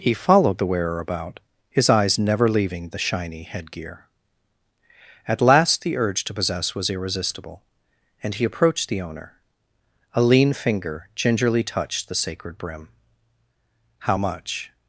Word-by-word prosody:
He 120 -2 +1
followed 180 - +5
the 100 - -1
wearer 85 -2 -2
about, 85 - -8 0.3
his - - +3
eyes 100 -3 +4
never 105 +2 +2
leaving 90 -6 -2
the - - -11
shiny 80 -3 -4
headgear. 80 -1 -12 1.2
At - - -2
last 140 +7 +6
the 170 - -3
urge 105 -4 -1
to - - -7
possess 90 -4 -1
was 95 -1 -2
irresistible 95 -1 -5 0.6
and 105 - -4
he 110 - -5
approached 165 +8 +1
the 105 - -3
owner. 80 -3 -12 0.8
A 120 - +3
lean 130 +3 +6
finger 95 - -4
gingerly 115 +1 +1
touched - - -5
the - - -8
sacred 85 +1 -4
brim. 80 -4 -12 1.1
"How 95 - 0
much?" 95 -3 -5
100 Hz, 140 wpm, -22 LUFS, 90-115 Hz, 1.2 s, last